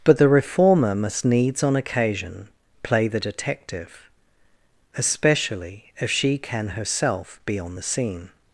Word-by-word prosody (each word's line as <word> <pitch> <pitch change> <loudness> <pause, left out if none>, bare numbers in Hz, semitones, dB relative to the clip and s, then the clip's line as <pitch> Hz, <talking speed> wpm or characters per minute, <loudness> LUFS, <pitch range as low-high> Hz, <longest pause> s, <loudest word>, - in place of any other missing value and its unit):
But 155 - +7
the 145 - +7
reformer 140 - +4
must 105 +1 -3
needs 125 +3 +2
on 140 -1 +3
occasion 105 -6 -3 0.3
play 110 0 +2
the 110 0 -3
detective 105 -1 -8 0.9
especially 110 - 0
if 120 -3 -2
she 140 0 +2
can 110 -6 -6
herself 100 +1 -3
be 105 -2 -4
on 90 -1 -11
the 90 - -13
scene. 95 -9 -4
115 Hz, 135 wpm, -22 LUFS, 100-135 Hz, 0.9 s, But